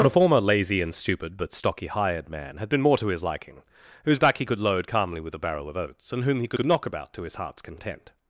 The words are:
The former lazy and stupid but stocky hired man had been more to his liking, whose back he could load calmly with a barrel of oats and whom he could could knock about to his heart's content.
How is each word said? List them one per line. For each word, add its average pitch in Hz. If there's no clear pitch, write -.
The 135
former 165
lazy 101
and 82
stupid 90
but 90
stocky -
hired 87
man 73
had 104
been 139
more 143
to 113
his 87
liking, 73
whose 151
back 139
he -
could 113
load 98
calmly 90
with 80
a 82
barrel 78
of 76
oats 78
and 123
whom 131
he 120
could -
could 120
knock 160
about 76
to 98
his 82
heart's 82
content. -